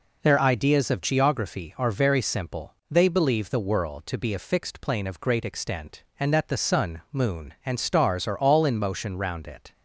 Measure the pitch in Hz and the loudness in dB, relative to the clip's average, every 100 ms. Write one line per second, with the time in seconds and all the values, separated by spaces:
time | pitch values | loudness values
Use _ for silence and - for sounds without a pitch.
0 | _ _ 156 139 135 117 139 147 131 107 | _ _ 2 4 4 2 4 2 2 -2
1 | - 131 135 139 101 98 80 - 123 101 | 0 2 2 0 -4 -6 -10 -2 -2 2
2 | 139 147 - 104 85 82 - _ _ 156 | 2 2 0 -4 -4 -8 -10 _ _ 2
3 | 185 175 147 113 104 127 95 104 82 73 | 4 4 2 2 0 -4 0 0 0 -6
4 | - 107 117 98 - 180 - - - 113 | -8 -4 -4 -4 -2 -4 -4 -8 -4 -2
5 | 95 95 - 117 107 - - 87 76 - | -2 -4 -2 0 -2 -8 -6 -8 -8 -18
6 | _ _ 143 156 - 139 - 165 92 80 | _ _ 0 0 0 -4 0 0 0 -6
7 | _ 139 123 82 71 - - 123 - 170 | _ -2 -2 -2 -10 -10 -6 -4 0 2
8 | 120 90 - 101 139 156 156 113 101 95 | 2 0 -4 0 4 4 4 0 -2 -2
9 | 107 92 95 85 76 65 - _ | -6 -4 -4 -6 -10 -16 -20 _